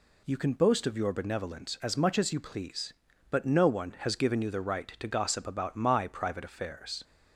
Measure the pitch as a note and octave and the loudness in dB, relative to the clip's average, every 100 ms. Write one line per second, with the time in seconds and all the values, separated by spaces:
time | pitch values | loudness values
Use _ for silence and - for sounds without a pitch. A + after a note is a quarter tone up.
0 | _ _ - C3+ C#3+ B2 F#3+ A#3 C3+ A2 | _ _ -6 0 0 4 6 6 0 0
1 | G#2 F#2+ F#2+ A2 F#2 E2 - - A#2+ C3+ | 0 0 -2 -4 -4 -8 -10 -6 -4 2
2 | F3 G3 F3 D3 - G#2 E2+ - - - | 2 2 0 -4 -6 -8 -8 -8 -10 -12
3 | _ _ _ C#3 C3 D3+ F3+ G2+ F2+ - | _ _ _ -2 4 6 6 4 -6 -4
4 | A#2+ A2 C3 A#2 A2 G2 F#2+ F#2+ - - | -4 0 2 2 0 -2 -2 -4 -6 -10
5 | A2 A2+ G#2 - G#2 G2 F#2 G#2 A#2+ B2 | -4 -2 -2 -2 -4 -6 -6 -2 2 2
6 | F#2 - F2+ F2 E2 - F2 - - - | 0 -4 -4 -4 -10 -8 -8 -8 -12 -12
7 | - _ _ | -14 _ _